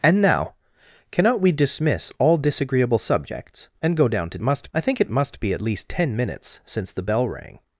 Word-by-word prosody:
And 170 Hz, +7 st, +6 dB
now, 195 Hz, -, +3 dB, 0.6 s
cannot 230 Hz, -1 st, +3 dB
we 185 Hz, -1 st, +5 dB
dismiss 150 Hz, 0 st, 0 dB
all 160 Hz, +5 st, +5 dB
disagreeable 130 Hz, -5 st, +1 dB
subjects -, -, -4 dB
and 165 Hz, +1 st, +1 dB
go 150 Hz, -, +5 dB
down 105 Hz, -8 st, -2 dB
to -, -, -9 dB
must? 140 Hz, +4 st, -1 dB
I 160 Hz, -, +2 dB
think 265 Hz, +7 st, -1 dB
it -, -, +2 dB
must 140 Hz, +4 st, -1 dB
be 100 Hz, -4 st, -1 dB
at -, -, -4 dB
least 110 Hz, -3 st, -3 dB
ten 155 Hz, -11 st, -1 dB
minutes 125 Hz, 0 st, -4 dB
since 95 Hz, -, -4 dB
the 95 Hz, -, -7 dB
bell 110 Hz, +5 st, 0 dB
rang." -, -, -12 dB
140 Hz, 200 wpm, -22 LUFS, 115-160 Hz, 0.6 s, And